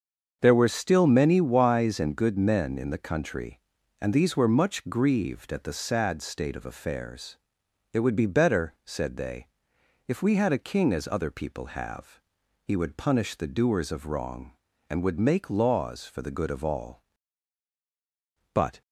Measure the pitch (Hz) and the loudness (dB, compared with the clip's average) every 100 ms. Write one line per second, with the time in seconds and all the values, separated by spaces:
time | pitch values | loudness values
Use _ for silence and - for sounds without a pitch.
0 | _ _ _ _ 123 120 120 - - 185 | _ _ _ _ 6 6 4 2 2 4
1 | 170 123 147 185 151 123 123 117 117 101 | 8 6 6 4 4 4 4 4 0 0
2 | 76 73 113 98 98 104 69 67 69 76 | -4 0 0 2 2 2 0 -4 -6 -8
3 | - 80 - 67 60 - _ _ _ _ | -4 -6 -4 -8 -10 -14 _ _ _ _
4 | 101 131 180 - 117 120 196 - - 113 | -2 0 0 2 4 4 2 -2 -6 0
5 | 139 123 78 62 - 73 76 - - 117 | 2 2 -2 -8 -10 -10 -8 -10 -4 -2
6 | 104 80 - - 76 67 62 - - 67 | -2 -4 -10 -6 -6 -6 -12 -10 -8 -6
7 | 60 62 - - _ _ _ _ _ 113 | -8 -14 -18 -20 _ _ _ _ _ 0
8 | 123 110 110 90 165 101 82 _ - - | 0 2 2 4 4 2 -2 _ -14 -6
9 | 73 64 65 62 - _ _ _ _ _ | -6 -4 -8 -10 -16 _ _ _ _ _
10 | - 127 196 202 202 135 - 202 165 80 | -10 -2 0 2 2 -2 -2 2 2 2
11 | 71 104 78 - - - 62 67 57 55 | -2 -4 -4 -6 -8 -8 -10 -8 -8 -10
12 | - - _ _ _ _ - 98 82 - | -16 -20 _ _ _ _ -4 -2 -2 -2
13 | 147 127 101 - 78 65 120 98 76 78 | 0 0 0 -6 -6 0 0 0 -2 -8
14 | 76 73 64 62 65 _ _ _ _ 80 | -4 -4 -4 -10 -16 _ _ _ _ -2
15 | 92 85 117 185 - 101 117 110 62 62 | -2 0 0 0 -2 0 2 0 -2 -10
16 | - - 65 69 78 69 76 67 60 62 | -12 -10 -8 -6 -4 -2 -4 -4 -8 -18
17 | _ _ _ _ _ _ _ _ _ _ | _ _ _ _ _ _ _ _ _ _
18 | _ _ _ _ _ - 73 - _ | _ _ _ _ _ -2 -2 -6 _